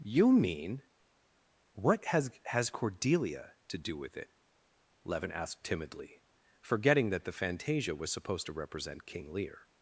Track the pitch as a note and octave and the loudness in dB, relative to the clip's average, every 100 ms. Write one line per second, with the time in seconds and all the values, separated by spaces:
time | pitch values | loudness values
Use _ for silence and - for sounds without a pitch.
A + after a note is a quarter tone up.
0 | G#2 B2+ A#3+ B3+ G2 D2+ E2 C3 _ _ | 2 6 8 8 6 0 -6 -8 _ _
1 | _ _ _ _ _ _ _ - A2 A3+ | _ _ _ _ _ _ _ 0 4 4
2 | - E3+ C3 - - A#2+ A#2+ - A2+ F#2 | 2 0 0 -8 -2 0 0 0 -2 0
3 | B2+ E3+ G2+ C2+ - _ - E2 D#2 D2+ | 2 2 2 -6 -12 _ -12 -8 -6 -6
4 | C2+ - - _ _ _ _ _ _ _ | -8 -10 -12 _ _ _ _ _ _ _
5 | - E2 F2 E2 E2 - - F2+ D2+ D2+ | -6 -4 -4 -6 -8 -10 -4 -4 -4 -12
6 | C2+ - _ _ _ _ - A2+ B2+ D3 | -14 -18 _ _ _ _ -4 2 4 4
7 | A2+ F#2 - - F#2+ F2+ - D3+ G2 D2+ | 2 -2 -4 -4 -4 -4 -4 -4 -4 -6
8 | D#2+ - - F2+ - D#2 D2+ D#2 D2+ D2 | -6 -8 -6 -6 -6 -8 -8 -8 -10 -12
9 | - - D2 F2+ D#2+ D2 _ _ | -12 -12 -8 -6 -8 -10 _ _